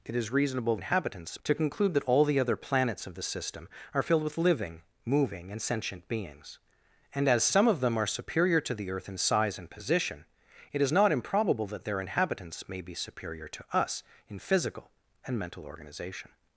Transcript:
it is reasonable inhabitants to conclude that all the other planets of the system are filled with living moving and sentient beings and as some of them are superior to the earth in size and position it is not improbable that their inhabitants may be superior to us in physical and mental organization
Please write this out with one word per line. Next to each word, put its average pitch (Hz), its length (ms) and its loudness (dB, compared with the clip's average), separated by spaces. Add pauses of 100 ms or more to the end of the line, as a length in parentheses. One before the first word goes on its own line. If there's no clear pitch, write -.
it 117 120 -6
is 110 160 -2
reasonable 127 460 2
inhabitants - 680 -4
to 151 120 4
conclude 160 380 0
that 147 120 0
all 135 200 6
the 143 140 2
other 120 180 2
planets 127 500 0
of 90 80 -10
the 92 80 -8
system - 460 -8 (240)
are 135 100 2
filled 156 220 2
with 151 140 -4
living 113 440 0 (240)
moving 98 460 2
and 107 100 -6
sentient 107 460 -4
beings 80 520 -8 (540)
and 139 140 2
as 120 160 6
some 214 240 6
of 170 140 2
them 117 160 2
are 107 100 2
superior 170 540 2
to - 140 -4
the 101 140 -4
earth 95 200 -4
in 98 80 -6
size 107 420 2
and 87 100 -12
position 104 560 -2 (460)
it 143 100 -2
is 135 120 4
not 196 180 6
improbable 151 560 2
that 98 160 -6
their 101 180 -2
inhabitants 98 680 -4
may 92 120 -6
be 87 140 -10
superior 80 540 -8
to - 240 -12
us - 300 -2 (260)
in 101 100 -8
physical 151 500 0 (380)
and 127 100 -2
mental 87 280 -6
organization 73 680 -10 (260)